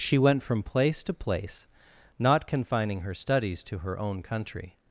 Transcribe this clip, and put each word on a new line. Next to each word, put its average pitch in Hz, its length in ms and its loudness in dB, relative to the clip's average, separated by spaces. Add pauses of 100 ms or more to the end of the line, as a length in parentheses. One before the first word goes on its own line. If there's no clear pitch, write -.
She - 160 2
went 135 240 6
from 110 220 -2
place 147 400 0
to 190 100 -4
place, 98 540 -4 (500)
not 139 300 4
confining 110 540 0
her 92 120 -6
studies 110 520 -2
to 104 120 -8
her 90 220 -6
own 98 240 -4
country. 104 500 -8 (160)